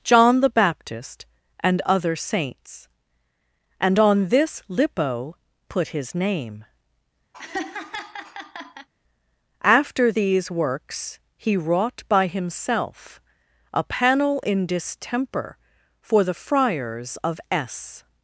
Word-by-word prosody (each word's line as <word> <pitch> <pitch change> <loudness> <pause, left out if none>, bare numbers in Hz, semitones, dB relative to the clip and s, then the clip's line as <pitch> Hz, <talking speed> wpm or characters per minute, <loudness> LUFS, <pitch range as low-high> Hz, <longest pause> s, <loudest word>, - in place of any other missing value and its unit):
John 240 +1 +8
the 270 +1 +5
Baptist, 165 - -1 0.3
and 185 +1 +2
other 180 -3 +2
Saints; 155 - -5 0.9
and 190 +3 +3
on 200 -3 +5
this 295 - +2
Lippo 160 - -2 0.3
put 175 -5 -2
his 140 -3 -7
name. 150 - -3 3.0
After 250 -4 +5
these 190 -4 0
works 150 -5 -4 0.2
he 215 -3 0
wrought 180 +7 -1
by 195 -2 +5
himself 180 -2 -4 0.5
a - - +1
panel 275 +3 +2
in 195 -2 -1
distemper 240 +8 -4 0.5
for 215 -3 +4
the 180 -1 -1
Friars 135 - -1
of 165 0 -3
S. 140 - -5
185 Hz, 95 wpm, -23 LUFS, 160-225 Hz, 3.0 s, John